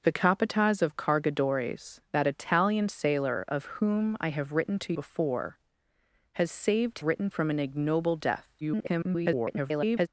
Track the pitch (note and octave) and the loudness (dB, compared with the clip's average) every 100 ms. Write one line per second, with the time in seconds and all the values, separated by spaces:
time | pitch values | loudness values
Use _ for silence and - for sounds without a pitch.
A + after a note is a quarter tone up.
0 | - - F3+ F#3+ A3+ A3 G#3+ G3+ D#3 - | 2 4 4 4 0 2 2 2 0 0
1 | - D3+ D3+ D3 C3+ C3+ A#2+ - - - | 0 2 2 0 0 0 -2 -6 -12 -18
2 | _ D3+ C#3 C#3 - E3+ G3 G#3+ G#3 - | _ 0 0 -2 2 4 4 2 -2 0
3 | D3 C#3+ C#3 A#2 - C#3+ - - G#3+ G#3 | 0 2 0 -2 -2 -4 -4 -2 0 2
4 | G#3+ G#3+ D#3+ D3 C#3 D3+ - G3 - E3 | -2 -2 -2 -2 -2 -2 -2 -4 -2 -6
5 | - - D#3 B2 D2 - _ _ _ _ | -4 -4 -2 -2 -4 -12 _ _ _ _
6 | _ _ _ - F3 - - G#3+ A#3+ - | _ _ _ -2 -2 0 0 2 0 -2
7 | D3+ - G3+ - D#3 D3+ C#3 C#3+ D3 D#3+ | -2 0 -2 -2 0 0 -2 -2 0 2
8 | E3 D#3+ C3 - - _ D3+ F3+ - E3+ | 0 0 -2 -2 -8 _ -4 -4 -2 -2
9 | F#3 E3+ E3+ C3+ A2+ G3 C#3 D3 G#3+ A3+ | 0 0 0 0 0 -2 -2 0 0 0
10 | - | 0